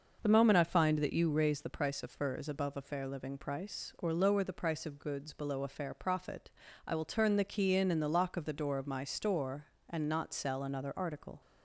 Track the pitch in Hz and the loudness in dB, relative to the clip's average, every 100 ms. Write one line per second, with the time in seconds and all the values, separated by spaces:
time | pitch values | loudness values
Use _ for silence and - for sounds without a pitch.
0 | _ - 208 220 226 190 165 175 156 156 | _ -4 4 8 8 6 6 4 6 4
1 | 151 165 170 147 156 147 - - 143 - | 2 2 2 4 2 0 -6 -4 -4 -4
2 | 143 - 143 127 143 143 143 143 - 143 | -10 -4 -4 -2 -6 -4 -4 -4 -6 -6
3 | 135 135 135 139 - 143 196 - - - | -4 -6 -6 -6 -6 -6 -6 -10 -12 -4
4 | 170 165 196 202 185 - 170 156 151 143 | -2 2 4 2 0 -2 -2 -2 -6 -6
5 | 151 143 151 - 147 135 139 - 139 135 | -4 -4 -8 -8 -4 -2 -4 -6 -8 -6
6 | - 185 - - - - - - - 160 | -4 -4 -4 -10 -12 -20 -20 -16 -4 -4
7 | 160 - 214 202 196 - 190 185 190 165 | -2 2 2 2 0 0 2 4 2 2
8 | 151 170 180 - 151 151 147 135 139 135 | 2 2 0 -2 -6 -4 -2 -2 -2 -4
9 | 139 - 214 180 131 143 - _ - 160 | -4 -4 0 0 0 -6 -10 _ -8 -2
10 | 151 160 - - 139 135 139 139 139 - | 0 0 -2 -6 -4 -2 -2 -4 -4 -4
11 | 180 151 - 151 _ _ | -4 -6 -12 -16 _ _